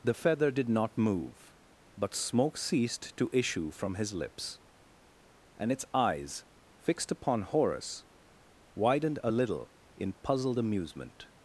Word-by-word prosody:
The 120 - +3
feather 155 -1 +4
did 135 -3 0
not 110 0 +2
move, 95 - -1 0.4
but - - -2
smoke 130 +6 +2
ceased 120 0 0
to 125 - +1
issue 120 -11 +2
from 95 +3 -5
his 105 -1 -2
lips, 85 - -6 1.0
and - - 0
its - - -1
eyes, 70 0 +1 0.3
fixed - - -1
upon - - +1
Horace, - - 0 0.7
widened 145 +4 +3
a 115 - +2
little 120 +3 0 0.2
in 95 0 -4
puzzled 130 +1 0
amusement. 100 - -3
115 Hz, 130 wpm, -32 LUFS, 100-130 Hz, 1.0 s, feather